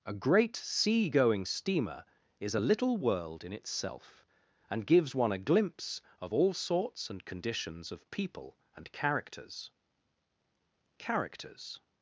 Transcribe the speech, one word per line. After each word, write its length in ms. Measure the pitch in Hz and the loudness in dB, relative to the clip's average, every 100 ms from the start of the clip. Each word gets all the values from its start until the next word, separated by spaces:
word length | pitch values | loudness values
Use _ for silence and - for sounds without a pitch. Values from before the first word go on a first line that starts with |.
A 100 | - | -6
great 420 | 101 127 196 233 | -2 6 6 6
sea 540 | - - - 214 226 190 | -2 -6 0 2 2 4
going 360 | 139 120 104 | 6 6 4
steamer 600 | 92 - - 185 101 69 - _ _ _ | 0 -4 0 0 0 -6 -14 _ _ _
is 160 | 101 | -2
a 60 | 110 | 0
little 360 | 117 208 254 226 | 2 2 2 2
world 480 | 127 95 82 80 | 2 2 -2 -10
in 80 | 90 | -8
itself, 720 | 101 - - - 64 - - _ _ _ _ _ | -10 -8 -6 -6 -8 -16 -20 _ _ _ _ _
and 160 | 107 104 | -6 4
gives 280 | 175 147 | 4 6
one 180 | 131 117 | 0 2
a 60 | 98 | 0
glimpse 640 | 95 190 202 - - - _ _ | 2 2 2 -6 -12 -12 _ _
of 120 | 90 | -2
all 220 | 110 190 | 2 2
sorts 560 | 180 - 175 214 - - | 0 -2 -2 -2 -8 -10
and 160 | 98 - | -10 -10
conditions 640 | 92 117 113 - 82 82 | -6 -4 -4 -6 -10 -12
of 180 | 90 _ | -14 _
people 440 | - 196 - 67 _ _ - | -6 -6 -8 -16 _ _ -20
and 160 | - | -16
characters 800 | - 147 139 - - - - - _ _ _ _ _ _ _ _ _ _ _ _ _ | -4 -2 -2 -4 -16 -14 -14 -16 _ _ _ _ _ _ _ _ _ _ _ _ _
characters. 800 | - 226 95 - - - - - _ _ | -2 0 -2 -6 -16 -14 -16 -16 _ _